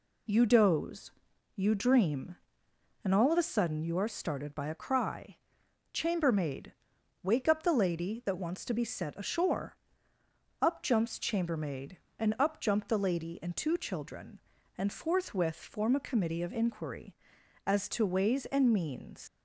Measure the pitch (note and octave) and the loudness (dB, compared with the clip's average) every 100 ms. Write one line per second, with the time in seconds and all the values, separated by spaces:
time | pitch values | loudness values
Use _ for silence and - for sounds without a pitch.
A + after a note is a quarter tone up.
0 | _ _ - G#3 A#3 A#3 G#3 D#3+ - G3+ | _ _ 0 2 6 8 8 4 -2 -12
1 | - _ _ _ _ - G3 G#3 B3 C4 | -18 _ _ _ _ -2 0 2 4 4
2 | E3+ C#3+ - F3 _ _ _ _ _ _ | 4 0 -6 -14 _ _ _ _ _ _
3 | F#3 F#3+ C4 E4+ - - F3 D#3 E3 E3+ | 0 4 4 2 0 0 0 -2 -2 -2
4 | A3 - - C#3+ D3 D3 D3 D#3+ - C4 | -2 -4 -4 -4 -6 -6 -6 -8 -2 -2
5 | F#3 A#2+ - - _ _ _ _ _ - | -2 -6 -14 -20 _ _ _ _ _ -4
6 | C#4+ F4 C#4+ G3+ E3 C3+ - _ _ _ | -2 2 2 2 0 -4 -12 _ _ _
7 | _ _ F3+ B3 D#4+ D#4 F4 C#4+ F#3 E3 | _ _ 0 2 4 2 2 2 2 0
8 | F3+ A3 - F#3 E3+ F#3 - A3+ A#3 - | -4 -4 -4 -4 -4 -6 -4 -2 -2 -4
9 | D#3 - - - F4+ C4 - _ _ _ | -8 -6 -6 0 0 0 -6 _ _ _
10 | _ _ _ _ _ _ - - - A3+ | _ _ _ _ _ _ 0 0 0 2
11 | A#3 - - G3 E3+ D#3 D3+ C3 C#3 - | 2 -4 -2 -2 0 -2 -4 -6 -8 -14
12 | _ - G#3+ A3 D#4 - - G#3 - G#3+ | _ -2 -2 2 0 2 0 0 0 0
13 | F#3+ F3 E3 E3 F3 - D4+ E4+ - E3 | 2 0 -4 -8 -6 -4 -2 -2 -4 -6
14 | D3+ E2+ G2 - _ _ _ - G3+ - | -6 -12 -14 -18 _ _ _ -6 -4 -4
15 | D#4 F4+ - F#3+ E3 - - - A3 C#4 | -2 -2 -2 -2 -2 -2 -10 -2 0 0
16 | - A#3 E3+ E3 F3 A3 A#3 - C#3+ F2 | 0 -2 0 -2 -4 -2 -2 -2 -8 -8
17 | - _ _ _ _ _ - G3+ - - | -12 _ _ _ _ _ 0 0 -2 -2
18 | G3+ F#3 G3+ C4 - C#4 B3+ G#3+ D#3+ B2+ | 0 2 2 0 -2 2 4 4 0 -6
19 | F#2+ - - _ | -12 -16 -20 _